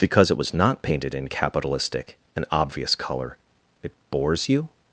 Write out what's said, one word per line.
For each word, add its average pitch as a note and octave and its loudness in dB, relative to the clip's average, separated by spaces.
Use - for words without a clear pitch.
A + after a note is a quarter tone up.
"Because G2 6
it - 2
was C2+ -2
not G2 2
painted C#2 -2
in C2+ -6
capitalistic C#2 -4
and - -4
obvious C#2+ 0
color, - -6
it - -10
bores D3 0
you?" D3 0